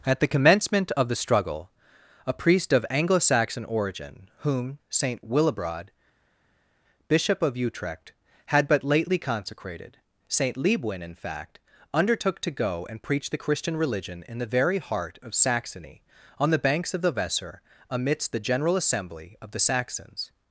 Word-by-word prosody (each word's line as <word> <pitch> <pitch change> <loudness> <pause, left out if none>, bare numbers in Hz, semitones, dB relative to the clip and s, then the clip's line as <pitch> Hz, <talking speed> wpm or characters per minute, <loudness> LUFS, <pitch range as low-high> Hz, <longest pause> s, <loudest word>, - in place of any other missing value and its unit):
At 130 0 +1
the 150 - +4
commencement 185 +7 +5
of 130 -3 +1
the 120 - -1
struggle, 90 -4 0 0.6
a - - 0
priest 170 -1 +3
of 130 -4 +5
Anglo 170 +8 +3
Saxon 115 -6 +3
origin, 95 -5 -5
whom 135 -2 -3
Saint 125 -5 -1
Willibrod, 115 - 0 1.2
bishop 175 +5 +2
of 145 -6 +1
Utrecht, 125 -2 -6 0.4
had 145 0 +4
but 145 -2 +4
lately 160 +6 +2
consecrated, 100 - -7 0.3
Saint 130 -3 +1
Liebwin 135 - 0
in 85 0 -11
fact, - - -10 0.3
undertook 195 +3 +1
to - - -3
go 90 - -3
and 110 0 -12
preach 140 -1 -2
the 150 - -4
Christian 150 +3 -2
religion 95 - -4
in 115 - -9
the 120 - -4
very 130 - +2
heart 170 - -6
of - - -14
Saxony, - - +1 0.3
on 145 +3 +2
the 160 - +2
banks 155 +7 +1
of 185 - -3
the 180 -2 +2
Weser, 115 - -3 0.3
amidst 130 +4 -1
the 115 - -3
general 145 - +1
assembly 100 - -2
of 110 - -14
the - - -6
Saxons. 125 -1 0
135 Hz, 155 wpm, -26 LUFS, 110-160 Hz, 1.2 s, commencement